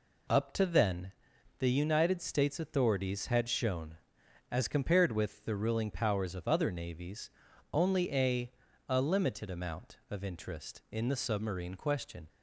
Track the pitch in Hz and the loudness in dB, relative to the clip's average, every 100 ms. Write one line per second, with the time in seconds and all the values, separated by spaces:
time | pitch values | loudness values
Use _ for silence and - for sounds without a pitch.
0 | _ _ _ 123 - - 185 165 101 90 | _ _ _ 2 2 -2 2 4 4 0
1 | 92 - _ _ - _ 131 131 151 156 | -6 -14 _ _ -20 _ 2 2 2 4
2 | 170 180 - - 143 - 156 139 123 98 | 2 0 -2 0 0 -2 -4 2 2 2
3 | 95 101 - 120 117 - 113 87 80 80 | 0 -4 0 0 0 -2 0 -2 -6 -12
4 | _ _ _ - _ 127 123 143 135 180 | _ _ _ -20 _ -2 0 0 4 4
5 | 170 107 107 - - 104 110 113 110 - | 4 2 -2 -4 -4 -2 0 0 -2 -2
6 | 110 101 92 90 117 165 170 87 85 82 | 0 0 -2 -4 0 2 2 -2 -6 -6
7 | 87 101 - _ _ - _ - 180 185 | -10 -10 -14 _ _ -20 _ 0 2 2
8 | 180 139 131 123 120 _ _ _ - 131 | 0 2 2 0 -4 _ _ _ -2 0
9 | 139 196 160 - 95 87 87 80 - - | 2 2 0 -2 -6 -4 -4 -6 -10 -20
10 | _ 101 98 85 - 80 - - _ 110 | _ -4 -4 -6 -6 -8 -8 -16 _ -2
11 | 117 135 - 104 110 92 87 95 147 143 | 0 -2 -2 -2 0 -2 -4 -4 -2 -2
12 | - 87 85 _ | -4 -14 -14 _